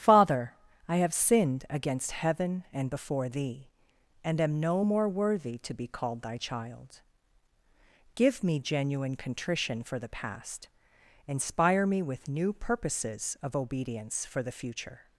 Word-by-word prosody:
Father, 150 - +9 0.3
I 170 - 0
have 175 -1 +3
sinned 165 - +5
against 135 -3 -2
heaven 180 +3 -1
and 135 -1 -2
before 140 -2 -3
Thee, 135 0 -5 0.6
and 160 0 0
am 150 -1 +2
no 170 +5 +2
more 210 +1 +3
worthy 200 - 0
to 120 - -8
be 120 - -7
called 120 -1 -5
Thy 115 +1 -7
child! 120 +2 -8 1.1
Give 260 +2 +4
me 165 -7 +1
genuine 140 -1 -1
contrition 125 -1 -2
for 130 +1 -5
the 120 - -9
past, - - -9 0.6
inspire 170 +7 +4
me 195 -1 +2
with 135 -4 -6
new 170 +8 0
purposes 160 - -2
of 140 0 -3
obedience 125 -4 -3
for 135 - -3
the 125 -1 -7
future. 120 -4 -9
140 Hz, 140 wpm, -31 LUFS, 125-175 Hz, 1.1 s, Father